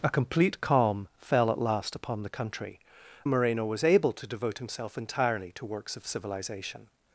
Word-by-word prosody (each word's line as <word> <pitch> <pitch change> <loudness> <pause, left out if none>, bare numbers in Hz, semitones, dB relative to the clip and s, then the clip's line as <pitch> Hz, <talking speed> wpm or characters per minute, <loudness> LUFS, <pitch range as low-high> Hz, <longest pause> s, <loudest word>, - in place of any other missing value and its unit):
A - - +4
complete 165 +7 +2
calm 110 -9 +3
fell 120 -5 +4
at - - -3
last 110 -3 0
upon 115 -4 -6
the 100 - -7
country, 110 -2 -7 0.5
Moreno 120 -5 +2
was 110 +4 -3
able 180 +5 +6
to - - -11
devote 120 -3 -4
himself 120 -1 -8
entirely 115 -5 -1
to - - -11
works 105 -2 -7
of - - -15
civilization. 95 0 -6
115 Hz, 170 wpm, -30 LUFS, 105-125 Hz, 0.5 s, able